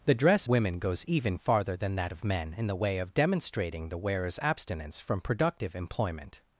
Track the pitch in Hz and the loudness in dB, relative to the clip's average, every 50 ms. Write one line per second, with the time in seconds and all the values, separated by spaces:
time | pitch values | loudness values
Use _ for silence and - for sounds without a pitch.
0 | _ - 135 113 135 170 202 202 - - 123 120 110 95 87 90 - 95 90 - | _ 2 2 6 6 6 6 6 4 4 4 4 4 2 0 0 0 0 0 -2
1 | - - 175 151 120 107 90 87 - - 117 104 98 - 92 90 110 98 98 95 | -2 0 0 2 2 0 -2 0 2 2 2 4 2 0 -2 -2 -2 -2 0 -2
2 | 87 87 90 - - 104 95 87 80 78 82 107 113 104 98 87 104 101 95 92 | -2 -4 -4 -4 -2 0 0 0 -2 -4 -4 -4 -2 -2 0 0 0 0 2 0
3 | 92 90 - - 143 175 190 170 - - - 113 92 85 80 80 80 82 85 85 | -2 0 2 2 2 2 2 0 -2 -2 -2 -2 -2 -2 -4 -6 -6 -6 -6 -4
4 | 98 101 98 95 92 90 - - 147 151 156 - - - 95 80 78 76 - - | -2 -2 -2 0 -2 -2 -4 -2 -2 -2 -2 -2 -4 -6 -6 -6 -6 -10 -12 -12
5 | - - 113 92 - - 120 107 156 165 - _ 110 - - 92 90 - - - | -4 -2 -4 -2 -2 -4 -2 0 0 -2 0 _ -8 -6 -4 -6 -8 -6 -2 -2
6 | 110 92 80 73 73 - - - _ _ _ | -2 -2 -2 -6 -10 -14 -18 -20 _ _ _